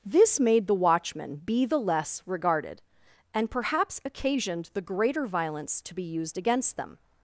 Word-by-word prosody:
This 400 - +6
made 230 -4 +5
the 205 - +3
watchmen 165 -5 +1
be 240 +5 +1
the 305 +4 +1
less 165 - -1
regarded, 175 -4 -1 0.5
and 220 +1 0
perhaps 315 +10 -1
occasioned 240 -12 -2
the 200 - -4
greater 225 - 0
violence 160 -7 -3
to - - -12
be 185 - -6
used 165 -1 -6
against 240 +6 +1
them. - - -9
195 Hz, 160 wpm, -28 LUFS, 170-250 Hz, 0.5 s, This